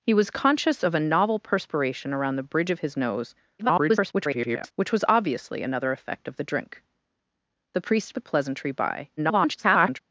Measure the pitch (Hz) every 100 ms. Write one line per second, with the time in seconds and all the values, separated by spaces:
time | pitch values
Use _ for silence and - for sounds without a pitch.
0 | - 214 202 - 277 294 330 285 175 160
1 | 156 165 208 220 - 190 - 151 135 131
2 | 139 139 139 135 135 160 175 170 151 139
3 | 123 104 117 _ _ _ 226 180 156 214
4 | 190 196 147 127 120 117 - - 196 214
5 | - 226 190 117 - - 131 131 131 131
6 | - - - - - 143 - - _ _
7 | _ _ _ _ _ _ _ 180 - 220
8 | - 254 - 151 139 135 143 135 104 -
9 | - - 151 208 160 - 202 190 175 -
10 | _